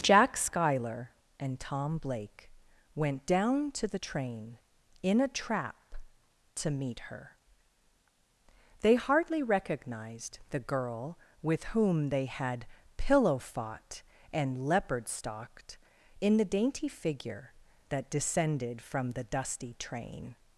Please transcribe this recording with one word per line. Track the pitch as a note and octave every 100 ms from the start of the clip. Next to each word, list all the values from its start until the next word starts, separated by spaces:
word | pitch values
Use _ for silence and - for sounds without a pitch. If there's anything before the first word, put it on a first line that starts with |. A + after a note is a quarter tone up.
Jack | - G3 A3
Schuyler | - - F3 E3 C3 A#2 A2+ A#2+ _ _ -
and | C#3 B2+
Tom | - C#3 D3 D#3+
Blake | C#3 A#2+ G#2 - - - - - _
went | - D3+ C3+ -
down | F3+ G#3+ C#4 D4
to | - G#3+
the | G3
train, | - D#3 B2+ A2+ A2 A#2 _ _ _ -
in | F#3 A3
a | C4+
trap, | - - G#3 C3+ - _ - - _ _ _ _
to | - D#3+
meet | C#3 C3 A2+ -
her. | A2+ C3+ _ _ _ _ _ _ _ _ _ _ _ _ - - -
They | G#3+
hardly | A#3+ - D4 E4+ D#4+
recognized | B3 F#3+ - D3+ B2+ A2+ A2 A2+ - - -
the | C#3+
girl | A2+ C#3 B2 A2+ C3+ E3+ - _
with | D3+ D#3+
whom | - A3+ G#3 E3 C#3+
they | C3+ C3
had | - C3 B2 - - -
pillow | - - C#4 G#3+ C3
fought | - - A2 A2 _ - - - -
and | D#3 C3+ B2+
leopard | C3+ F#3 - B2+ A2
stalked | - B2 G#2+ A#2 - - - _ _ _ -
in | G3 A3
the |
dainty | G3 G3 B3 - D4+
figure | - E3 C#3+ A#2 G#2 B2+ - - _ _
that | C#3 C3
descended | D3 - - D#3 D3 A#2+ A#2
from | - C#3 B2+
the | B2+
dusty | B2 C#3 B2+ - B2 A#2
train. | - B2 G#2+ A#2 - A#2+ _